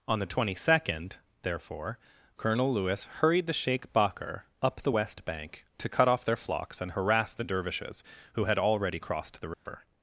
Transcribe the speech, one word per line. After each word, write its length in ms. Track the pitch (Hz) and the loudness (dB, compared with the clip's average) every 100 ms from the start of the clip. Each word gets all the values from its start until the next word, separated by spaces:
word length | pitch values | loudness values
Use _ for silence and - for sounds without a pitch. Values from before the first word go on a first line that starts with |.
| - | -2
On 100 | 110 | -2
the 80 | |
Twenty 420 | 95 - 110 92 - | 0 -2 -2 0 2
second, 500 | 160 - 80 87 - _ _ | 2 2 -6 -8 -12 _ _
therefore, 560 | 92 85 - 78 82 120 _ _ _ | -4 -4 -6 -8 -8 -10 _ _ _
Colonel 380 | - 113 113 131 | -4 0 2 2
Lewis 300 | 113 92 98 | 2 0 -2
hurried 420 | - - 156 175 | -6 2 4 4
the 80 | 165 | 0
Sheikh 400 | 156 - 127 - | -2 0 -2 2
Bakr 500 | 113 101 - - 92 - _ | 4 4 0 -8 -8 -12 _
up 220 | 131 - | 0 2
the 100 | 143 | 2
west 360 | 110 107 - | 2 0 -4
bank 400 | - 80 78 - _ - | -6 -6 -10 -14 _ -8
to 120 | - | -4
cut 180 | - 127 | 4 4
off 160 | 123 | 4
their 140 | - 113 | 0 -2
flocks 440 | - 80 - - | 0 -4 -4 -8
and 120 | 92 | -4
harass 420 | 98 95 113 110 | -2 2 2 0
the 80 | - | -6
Dervishes 600 | 90 92 87 - - - - - - | -2 -2 -2 -6 -8 -12 -14 -20 -8
who 120 | - | -2
had 140 | 101 98 | 0 2
already 420 | 98 107 95 85 | 2 2 0 -4
crossed 400 | - 80 - - | -4 -4 -4 -10
the 80 | 82 | -10
river. 340 | 85 - - _ _ | -10 -12 -16 _ _